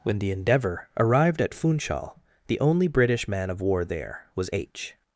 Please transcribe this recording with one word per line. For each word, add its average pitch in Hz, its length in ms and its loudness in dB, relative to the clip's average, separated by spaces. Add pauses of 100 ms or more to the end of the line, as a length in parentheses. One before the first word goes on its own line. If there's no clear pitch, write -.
When 107 140 0
the 98 140 -2
Endeavour 98 640 0
arrived 139 440 4
at - 120 0
Funchal, - 640 -2 (280)
the 120 120 0
only 170 280 2
British 123 400 2
man 95 240 -2
of 92 100 -6
war 95 240 2
there 78 480 -8
was 92 180 -4
H. - 460 -6 (180)